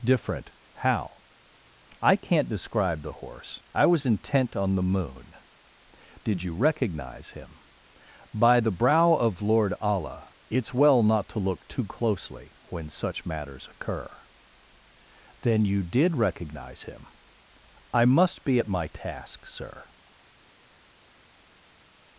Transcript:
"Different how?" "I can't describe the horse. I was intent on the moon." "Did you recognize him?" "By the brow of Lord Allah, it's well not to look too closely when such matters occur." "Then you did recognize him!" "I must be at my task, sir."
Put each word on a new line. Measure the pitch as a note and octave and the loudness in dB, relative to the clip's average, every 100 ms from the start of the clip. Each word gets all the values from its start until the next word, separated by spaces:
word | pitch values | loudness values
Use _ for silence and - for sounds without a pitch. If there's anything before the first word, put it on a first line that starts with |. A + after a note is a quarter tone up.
"Different | A#2 B2+ - D2+ - - - - | 2 0 0 -8 -8 -20 -20 -4
how?" | C3 A2 - - - _ _ - - - - - | -2 -2 -4 -16 -20 _ _ -20 -20 -20 -20 0
"I | A#2+ | 2
can't | G3+ - E3 A#2+ | 2 2 0 2
describe | G#2 - A2 F#2 D#2+ | -4 -2 0 0 -2
the | D2+ C2+ | -6 -10
horse. | B1+ B1 - - - | -12 -14 -16 -18 -6
I | - | 2
was | D#3 E3 | 4 4
intent | C3 G#2+ - C3+ B2+ | 2 0 2 0 0
on | G#2 G2 | -2 0
the | F#2+ | 2
moon." | F#2 F#2+ D#2 C2 A#1+ - - _ - _ - - - - | 2 0 -2 -8 -20 -20 -20 _ -20 _ -20 -20 -20 -8
"Did | - F#2+ | -4 -2
you | F2+ | -2
recognize | E2+ C#3 - A2+ D#2 B1+ A1+ - | 0 0 2 -4 -4 -8 -12 -14
him?" | D2+ C2+ - - - _ - - - - | -14 -16 -20 -20 -20 _ -20 -20 -20 -10
"By | G#2+ A#2 B2 | 2 4 6
the | A2 | 2
brow | F2+ A#2+ D#3+ E3+ | 2 2 4 4
of | D#3+ A#2+ F2+ | 4 0 0
Lord | G#2 A2+ G#2 F#2 | 2 2 2 0
Allah, | G#2 G2+ D2 B1 - - - | 0 0 -4 -10 -16 -20 -4
it's | D#3+ A2+ | -4 -2
well | B2 D3 B2+ | 2 4 6
not | G#2+ A2 - | 4 2 0
to | A2 | -2
look | F#2+ F2 - | -2 -2 -6
too | - | -6
closely | G#2 - A#2 G2 - B1 D2 - | -6 -2 0 0 -6 -14 -16 -20
when | - F2 D#2 | -8 -8 -6
such | - G2 - F2+ | -6 -6 -4 -6
matters | D#2 C#2+ C2 - | -6 -6 -12 -16
occur." | - - E2+ - - - - - - - - _ - - - - - | -10 -6 -6 -8 -16 -20 -20 -20 -20 -20 -20 _ -20 -20 -20 -20 -4
"Then | A#2+ A2 | 0 2
you | G2+ G2+ | 4 2
did | F2 A#2 E3+ | 0 2 2
recognize | D3+ G2+ - D#2 C#2 B1+ B1 | 2 0 -2 -10 -10 -12 -12
him!" | - A1 - - - _ _ - - - - | -14 -14 -20 -20 -20 _ _ -20 -20 -20 -2
"I | A#2+ | 2
must | A#2+ C#3 F#3 - | 4 4 2 0
be | - B2 | 0 0
at | G#2+ | 0
my | F#2+ D#2+ | -2 -4
task, | - F2+ C#2+ - - - | -8 -10 -10 -14 -18 -16
sir." | - - - - - _ - - _ - - - - _ _ - - - _ _ _ _ _ _ _ - | -12 -12 -14 -20 -20 _ -20 -20 _ -20 -20 -20 -20 _ _ -20 -20 -20 _ _ _ _ _ _ _ -20